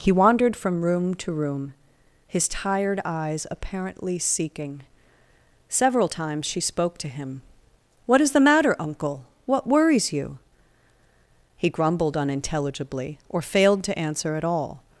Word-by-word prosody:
He 195 - +4
wandered 225 +5 +5
from 180 -5 -2
room 175 +1 0
to 180 - -6
room, 140 -3 -5 0.5
his 175 -3 +1
tired 195 0 -2
eyes 155 -2 -4
apparently 185 -1 -7
seeking. 155 -4 -2 0.9
Several 255 -5 +3
times 155 -2 -5
she 180 - -3
spoke 175 0 -1
to 155 - -7
him. 135 -2 -11 0.6
"What 255 +2 +7
is 300 -1 +4
the 295 - +5
matter, 290 +1 +6
Uncle? 145 -4 -6 0.2
What 265 -1 0
worries 290 -5 +4
you?" 140 -2 -6 1.2
He 175 - 0
grumbled 160 -1 0
unintelligibly 140 -1 -4
or 175 -2 -3
failed 195 +1 +4
to 195 -2 -3
answer 155 0 -3
at 155 +1 -5
all. 165 -5 -3
170 Hz, 135 wpm, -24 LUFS, 150-195 Hz, 1.2 s, What